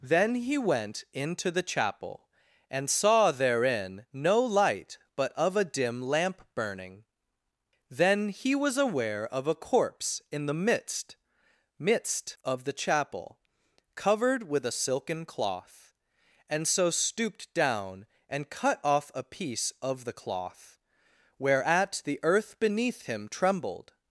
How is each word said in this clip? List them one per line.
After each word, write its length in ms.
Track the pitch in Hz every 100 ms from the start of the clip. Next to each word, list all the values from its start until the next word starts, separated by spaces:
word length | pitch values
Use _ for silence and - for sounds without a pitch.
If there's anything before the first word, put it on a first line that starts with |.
Then 340 | 131 165 214
he 220 | 247 240 285
went 460 | 220 127 104 - -
into 380 | 135 143 175 185
the 120 | 170
chapel, 640 | 175 147 107 - - - _ _ _ _ _
and 180 | 135 139
saw 420 | - 208 226 196
therein 720 | 131 131 120 127 113 95 95 -
no 280 | 135 151 220
light 580 | 254 202 190 101 - - _
but 160 | - 135
of 220 | - 170
a 100 | 190
dim 360 | 180 135 123 120
lamp 420 | 127 151 185 185 -
burning. 480 | - 107 95 92 95 _ _ _ _ _ _ _ _ _
Then 400 | 127 180 202 208
he 260 | 190 262
was 220 | 277 285 254
aware 500 | 269 147 113 104 110
of 200 | 135 139
a 80 |
corpse 680 | 160 - 240 127 _ - - _
in 140 | 147 143
the 80 |
midst 600 | 151 208 220 - - - - _ _ _ _ _ _
midst 600 | 160 233 - - - -
of 200 | - 131
the 100 | 131
chapel, 680 | - - 151 139 95 - - _ _ _ _ _
covered 520 | - 196 214 247 262 180
with 180 | 143
a 60 | 127
silken 540 | - - 131 - 165
cloth, 680 | 165 - 107 92 - - - _ _ _ _ _ _
and 200 | 151 160
so 240 | - 180
stooped 600 | 165 - - 226 - -
down 500 | 170 143 110 95 95 107 _ _
and 220 | 147 147
cut 280 | - 269 -
off 280 | 147 143 -
a 80 | 131
piece 500 | - - 165 110 - -
of 240 | 131 131
the 80 | 120
cloth, 640 | - - 92 90 - - _ _ _ _ _ _ _
whereat 640 | 135 135 147 175 196 -
the 140 | - 143
earth 360 | 160 196 - -
beneath 440 | 220 214 247 -
him 240 | - 110 104
trembled. 680 | - 185 196 120 85 - _ _